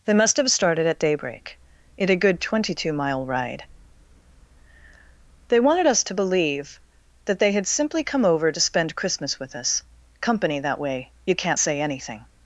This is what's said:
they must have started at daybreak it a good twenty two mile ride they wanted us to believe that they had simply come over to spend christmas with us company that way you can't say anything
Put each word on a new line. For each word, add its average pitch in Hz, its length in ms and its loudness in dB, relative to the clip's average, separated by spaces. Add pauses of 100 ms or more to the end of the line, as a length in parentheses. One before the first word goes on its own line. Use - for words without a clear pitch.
they 214 100 2
must 220 220 4
have 262 120 2
started 165 380 2
at 160 100 0
daybreak 147 640 -4 (360)
it 190 140 -2
a 190 60 6
good 180 260 2
twenty 220 320 -2
two 156 180 -4
mile 139 320 -2
ride 127 420 -4 (1800)
they 233 100 6
wanted 311 260 4
us 254 200 4
to 196 100 -8
believe 180 640 0 (460)
that 196 120 0
they 208 140 4
had 202 160 0
simply 302 360 -2
come 262 220 0
over 160 260 4
to 156 80 -10
spend 165 360 -2
christmas - 440 -6
with 135 160 -12
us - 280 -4 (380)
company 202 380 0
that 139 200 -4
way 135 320 -6 (160)
you 185 80 2
can't 180 260 -2
say 147 240 -2
anything 135 460 -8 (180)